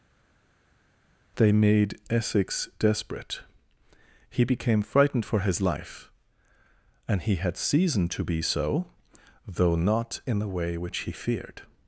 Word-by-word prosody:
They 110 -2 +6
made 105 -1 +4
Essex 110 -4 0
desperate; 110 0 -1 0.9
he 120 - +2
became 120 -4 +1
frightened 135 +1 +3
for 110 - 0
his 95 -2 0
life, 90 -6 -4 1.0
and 95 - 0
he 105 -4 +1
had 90 0 -3
season 145 - +2
to - - -3
be 80 -2 -2
so, - - 0 0.6
though 90 -2 +2
not 110 +7 0
in 115 -6 -1
the 105 - -3
way 85 -3 -3
which 85 +1 -5
he - - -5
feared. - - -5
105 Hz, 125 wpm, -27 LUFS, 90-115 Hz, 1.0 s, They